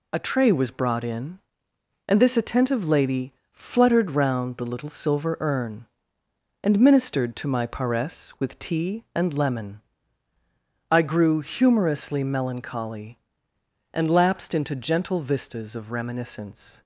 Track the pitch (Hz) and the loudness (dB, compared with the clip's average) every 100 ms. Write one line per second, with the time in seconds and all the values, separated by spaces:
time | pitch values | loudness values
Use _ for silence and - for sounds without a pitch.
0 | _ 170 - 262 262 151 127 - 127 117 | _ -6 -2 2 4 4 0 0 -2 0
1 | 117 113 139 190 _ _ _ _ _ _ | -2 -6 -6 -12 _ _ _ _ _ _
2 | - 202 247 240 - 240 254 262 165 151 | 0 4 4 2 0 2 2 0 2 2
3 | 135 131 127 _ _ _ - 240 247 233 | 2 -2 -6 _ _ _ -4 2 4 4
4 | 190 139 135 127 127 120 120 123 147 - | 2 2 2 0 -4 -6 -6 -6 -6 -4
5 | 151 147 160 165 156 135 117 107 117 _ | -2 0 -2 -2 -2 -2 -4 -8 -16 _
6 | _ _ _ _ _ _ - 202 262 277 | _ _ _ _ _ _ 0 6 6 6
7 | - 143 120 - 147 127 120 - 123 117 | 4 -2 -2 -4 -2 -2 -2 -4 -2 0
8 | 139 - - - 131 - - 160 175 220 | -2 -6 -14 -6 -6 -6 -4 -2 -2 -6
9 | _ 160 180 143 143 117 104 104 _ _ | _ -2 -2 0 -2 -2 -8 -14 _ _
10 | _ _ _ _ _ _ _ _ _ 165 | _ _ _ _ _ _ _ _ _ 2
11 | 151 165 160 156 143 - 254 233 170 147 | 4 2 2 2 -4 2 4 4 2 0
12 | - 143 135 135 127 123 - 120 113 110 | -2 -2 -2 -2 -2 -6 -8 -8 -6 -8
13 | 107 123 _ _ _ _ _ _ _ 165 | -12 -16 _ _ _ _ _ _ _ -4
14 | 160 175 180 196 - 165 143 135 135 165 | 2 4 4 0 -4 -4 -2 -6 -2 -2
15 | 175 180 135 139 - 113 107 113 107 120 | 0 -4 -2 -2 -2 -8 -8 -10 -6 -6
16 | 117 120 120 - 101 98 - - | -4 -6 -6 -8 -10 -12 -16 -16